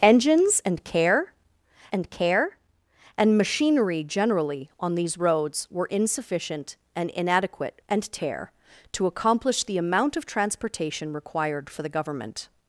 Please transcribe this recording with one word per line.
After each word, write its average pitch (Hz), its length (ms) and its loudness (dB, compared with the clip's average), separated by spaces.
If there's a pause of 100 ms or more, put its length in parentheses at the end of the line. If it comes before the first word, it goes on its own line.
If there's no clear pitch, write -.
Engines 294 640 6
and 180 180 0
care 180 500 0 (600)
and 190 180 -4
care, 190 480 0 (580)
and 214 220 4
machinery 208 640 2
generally, 151 800 -2
on 175 160 -2
these 170 220 -2
roads 160 520 0
were 180 160 -4
insufficient 196 880 -4 (200)
and 175 160 -4
inadequate 180 760 -2
and 214 240 -2
tear 120 400 -6 (400)
to 185 160 -2
accomplish 233 560 0
the 196 140 -4
amount 185 400 0
of 311 80 -6
transportation 175 880 -4
required 151 560 -4
for - 140 -10
the 147 60 -6
Government. 147 600 -6 (180)